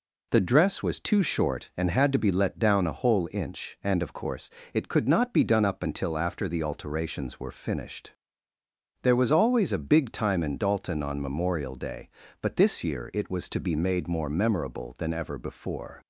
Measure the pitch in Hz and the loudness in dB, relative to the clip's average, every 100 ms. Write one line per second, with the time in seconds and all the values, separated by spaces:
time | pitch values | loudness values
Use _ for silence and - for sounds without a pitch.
0 | _ _ _ 120 90 131 190 - 92 82 | _ _ _ 2 4 4 4 0 -4 -4
1 | - 208 - - 78 65 - - 90 92 | 0 2 2 0 0 0 -8 -2 0 2
2 | 143 127 101 90 98 - 110 101 87 73 | 2 2 2 2 0 2 2 4 0 0
3 | 123 107 85 101 73 - - - 101 92 | 2 2 0 -4 -4 -6 -14 -6 -2 0
4 | 85 - 78 65 - - - 110 - 156 | -2 -4 -6 -6 -10 -20 -6 -6 0 0
5 | 117 175 240 - 117 110 101 - 80 - | 2 2 2 2 2 2 2 0 -6 -2
6 | 90 80 85 - 92 82 76 73 76 78 | -4 -2 -4 -2 -4 -2 -2 -4 -4 -4
7 | 82 - 65 - 65 - - 82 60 - | -4 -4 -8 -6 -10 -8 -4 -4 -6 -14
8 | - _ _ _ _ _ _ _ _ _ | -18 _ _ _ _ _ _ _ _ _
9 | 127 123 123 156 226 247 147 95 71 156 | 2 4 4 4 4 2 2 -2 4 4
10 | 131 - 107 92 78 69 98 101 - 78 | 4 -2 0 2 0 0 0 -2 -2 -4
11 | 71 71 69 76 90 85 67 65 67 60 | -2 -4 -4 -2 -2 -2 -4 -6 -8 -8
12 | 58 _ - _ 104 - 214 - 85 67 | -14 _ -20 _ -4 2 2 2 -2 -4
13 | 58 104 98 92 - 92 76 78 92 90 | -4 -4 -2 -4 -2 -4 0 0 2 0
14 | 78 85 73 80 113 95 69 62 62 - | 0 -2 0 2 2 2 -2 -6 -10 -4
15 | 82 82 78 69 71 - - 73 58 - | -2 -2 -4 -6 -8 -8 -6 -6 -8 -14